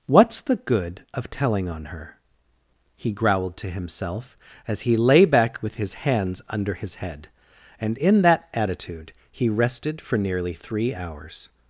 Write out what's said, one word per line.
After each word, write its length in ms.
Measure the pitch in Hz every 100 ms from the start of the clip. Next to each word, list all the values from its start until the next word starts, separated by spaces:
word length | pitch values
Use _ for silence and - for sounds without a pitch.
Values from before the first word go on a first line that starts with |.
| -
"What's 340 | 147 226 -
the 140 | -
good 480 | 254 - 113 87 95 -
of 160 | - 123
telling 400 | - 135 101 92
on 200 | 78 78
her?" 320 | 80 76 _ _ _ _ _ _ _ _
he 160 | _ 120
growled 460 | 101 110 95 92 87
to 140 | 98
himself, 680 | 92 87 - 90 98 127 _ - -
as 180 | - 107
he 120 | 120
lay 300 | 113 120 147
back 360 | 185 135 117 -
with 140 | 107
his 300 | - 101 -
hands 360 | 147 117 92 90 -
under 260 | 107 101
his 200 | 90 98
head; 320 | - 92 73 - _ _ _ - _
and 160 | 110
in 260 | 117 165 208
that 260 | 175 165 _
attitude 600 | 117 104 90 - 82 78 _ _
he 160 | - 120
rested 540 | 107 120 - 151 156
for 160 | - 113
nearly 340 | 98 90 90
three 420 | 85 - 107 117
hours. 540 | 92 87 76 76 - - _